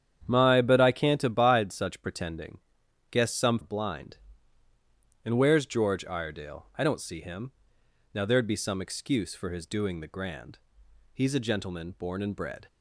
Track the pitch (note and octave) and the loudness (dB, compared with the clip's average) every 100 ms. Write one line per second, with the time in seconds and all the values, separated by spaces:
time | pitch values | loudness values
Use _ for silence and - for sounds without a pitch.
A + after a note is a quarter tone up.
0 | _ _ - B2 C3 B2+ B2 B2+ C3 - | _ _ 0 4 6 6 6 6 6 4
1 | D3 D3 C3 A2 B2 A#2+ G2 - F#2+ - | 0 2 0 4 6 4 2 -4 -6 -6
2 | F#2+ - F2 D#2+ - - _ _ _ _ | -10 -8 -8 -8 -12 -16 _ _ _ _
3 | _ A#2+ A#2 - B2 A#2 - G#2 G#2+ D2+ | _ 0 0 2 0 0 -2 -6 -4 -6
4 | C2 - - - _ _ _ _ _ _ | -12 -20 -20 -20 _ _ _ _ _ _
5 | _ _ A#2 A#2+ C3+ D#3 C3 A#2 G#2 F#2+ | _ _ -2 2 4 4 2 0 2 0
6 | - F2 D#2+ D#2 D2 C#2+ - - D3 A#2 | -4 -6 -8 -10 -14 -14 -14 -4 -2 -2
7 | - D#2+ E2 F2 C3 _ _ _ _ _ | -8 -10 -10 -10 -12 _ _ _ _ _
8 | _ G#2+ G2+ B2+ A2 G#2 - F#2+ F2+ - | _ -4 2 2 2 -4 -2 -6 -6 -10
9 | - C3 F2+ - F#2 F2 D#2+ G#2 G2+ E2+ | -2 -2 -2 -8 -8 -8 -6 -4 -2 -4
10 | D#2 F#2 F#2+ D2 A#1+ - _ _ - - | -10 -8 -8 -10 -14 -20 _ _ -20 -20
11 | _ - C3 C#3 A2+ G#2 F#2+ F2 E2+ F2+ | _ -2 0 0 0 -2 -2 -8 -10 -8
12 | F2+ F#2 G2+ G2 D#2+ - - _ | -6 -4 -4 -4 -6 -8 -16 _